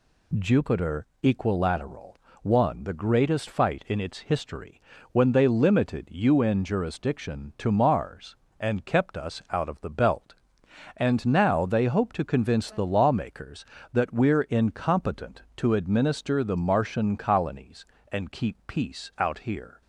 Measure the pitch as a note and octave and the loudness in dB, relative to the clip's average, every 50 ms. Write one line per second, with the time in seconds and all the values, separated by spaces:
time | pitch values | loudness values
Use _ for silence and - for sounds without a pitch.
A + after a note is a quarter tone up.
0 | _ _ _ _ _ _ - A2 F#2 F#2+ A#2+ C#3+ D3 - B2 F2+ F2+ D#2+ D2+ D2+ | _ _ _ _ _ _ -4 -4 0 2 2 2 2 0 -2 -2 0 -4 -4 -6
1 | - _ _ _ - C3+ B2+ - - A#2 G2+ F2+ F2+ F2+ F2+ E2 C#2+ C2 - - | -8 _ _ _ 0 0 0 2 0 0 0 2 2 0 0 -2 -4 -10 -16 -16
2 | - - - _ _ _ - - - G2 A2+ B2 A#2 D2+ B1 B1 C2+ G2+ F2+ D#2 | -18 -20 -20 _ _ _ -20 -10 -2 2 2 4 2 2 -2 -6 -8 -8 -8 -4
3 | G#2 A2 A#2 A#2 C3+ D3 D#3+ D3 - - - - B2+ G2 D2 C2+ - - - G#2 | -2 2 2 2 2 2 0 -4 -4 -6 -2 0 0 0 -2 -6 -6 -4 -4 -4
4 | F#2+ F#2+ - - - - D#3 C#3+ - - - - - - _ _ _ _ - - | -4 -6 -8 -14 -4 -4 -4 -4 -4 -12 -14 -14 -14 -18 _ _ _ _ -20 -20
5 | - _ _ A#2+ B2+ B2+ A#2+ C3 C#3 C3 A#2 A2+ C3 F3+ G#3 D#3+ A2 - - C#2+ | -20 _ _ 4 4 6 6 4 4 4 4 4 4 4 4 4 2 0 -6 -10
6 | - - D#2+ F2 G#2+ B2+ D3+ C#3+ A#2+ A2 G#2 G2 F#2+ F#2 G#2 G2 F2 D#2+ - - | -10 -10 -8 0 2 4 4 4 4 2 2 0 0 -2 -2 -2 -2 -4 -6 -4
7 | - C3 D3 - - - D2+ C#2+ C#2+ C#2+ - - - A#2 G#2 G2+ A#2 D3 D3+ F#2+ | -4 -4 -4 -4 -8 -10 -10 -10 -12 -14 -16 -4 -2 0 2 4 4 4 2 0
8 | C2 - - - - - - _ _ _ _ _ G#2+ A2 A2 F#2+ - - - E3+ | -2 -6 -12 -20 -20 -20 -20 _ _ _ _ _ -4 -4 -4 -4 -4 0 0 0
9 | G3 - - F2+ D2 E2+ - - - _ - F2 E2 D#2 D2+ _ - E2 D#2 - | 0 0 -10 -10 -8 -8 -10 -12 -10 _ -4 -4 -4 -4 -8 _ -12 -10 -2 0
10 | A#2+ A2 D#2 - _ _ - _ _ _ _ _ _ _ - - - - - - | 2 2 2 0 _ _ -20 _ _ _ _ _ _ _ -20 -20 -20 -20 -6 -2
11 | B2 B2 B2 A#2 - A#2+ C3 F3+ G#3 E3+ G2 D#2+ F2+ F#2 G#2 A2+ B2 B2 B2+ G3 | 0 0 0 2 0 2 2 4 2 2 2 0 0 0 0 0 0 2 0 0
12 | A#3+ - - - D3+ - - B2+ A2+ A#2+ A#2 A2+ G#2+ - - - G2+ F2+ F#2 G#2 | -2 -2 -4 -8 -4 -2 0 0 2 2 0 0 -2 -4 -6 -6 -4 0 2 4
13 | B2 D3 C#3 G2 D2+ - _ - C#2 B1+ D2 - - _ - - - - - A#2+ | 4 4 2 0 -4 -6 _ -16 -16 -16 -16 -20 -20 _ -20 -20 -20 -2 0 0
14 | A#2+ - - A#2 B2+ C#3+ D3+ D3+ C#3 _ A#2+ A2+ A2+ G#2+ - - - - F3 F#3 | 0 0 2 2 4 4 4 2 0 _ 0 2 2 0 -2 -2 -2 0 0 0
15 | - G#2 E2 - C#2+ B1 - - - _ _ - - A#2+ A2+ G#2 E2+ F2+ G2+ A2+ | 0 -4 -6 -6 -12 -14 -14 -20 -20 _ _ -2 0 2 2 2 2 0 2 2
16 | C3 D3+ D3+ - - - C#3 C#3 B2+ G2+ F#2+ F2 F2 F2+ F#2+ G#2+ A2 - - A#2+ | 2 0 -2 -4 -4 -2 -2 -2 0 -2 -2 -2 0 2 2 0 0 -2 -4 -2
17 | G#2+ G#2 G2+ - - - G#2 F#2+ E2+ C#2+ C2+ C#2 C2 C2+ - - - _ _ _ | -2 -2 -2 -2 0 2 2 2 2 -2 -8 -12 -18 -20 -20 -20 -20 _ _ _
18 | _ _ - G2+ F#2+ D#2+ - - B2 A2 - _ _ - - D#3+ A#2+ E2+ - - | _ _ -8 -8 -8 -8 -6 -4 -4 -4 -4 _ _ -8 -6 -6 -6 -6 -8 -16
19 | - - _ - F#2+ E2 D#2 - - A#2+ G#2 D2 B1 - - _ _ | -18 -18 _ -2 -2 -2 -2 -6 -8 -8 -8 -8 -10 -14 -20 _ _